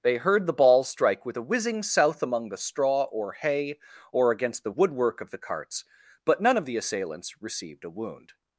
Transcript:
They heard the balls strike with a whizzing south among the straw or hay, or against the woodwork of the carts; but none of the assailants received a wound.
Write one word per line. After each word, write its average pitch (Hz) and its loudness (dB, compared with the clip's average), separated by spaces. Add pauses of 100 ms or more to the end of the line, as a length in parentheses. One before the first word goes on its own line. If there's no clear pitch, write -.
They 123 2
heard 196 0
the 160 0
balls 127 6
strike 101 0
with 120 -6
a 120 -4
whizzing 220 -4
south 160 2
among 117 -4
the 95 -8
straw 135 0
or 104 -6
hay, 143 -4 (340)
or 123 4
against 117 -4
the 107 -6
woodwork 123 0
of 95 -12
the 95 -12
carts; - -8 (420)
but 156 2
none 240 4
of 165 -2
the 120 -4
assailants 87 -6
received 85 -12
a 87 -12
wound. 90 -12 (240)